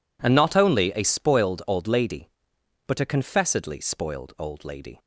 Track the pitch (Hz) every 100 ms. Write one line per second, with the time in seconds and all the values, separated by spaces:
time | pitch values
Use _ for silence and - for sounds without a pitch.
0 | _ _ 123 135 160 196 196 120 90 110
1 | 101 - 151 131 98 92 - 92 92 120
2 | 113 78 - _ _ _ _ _ - 127
3 | 139 139 - 120 - 104 78 73 - -
4 | 80 69 64 - 78 73 71 71 64 -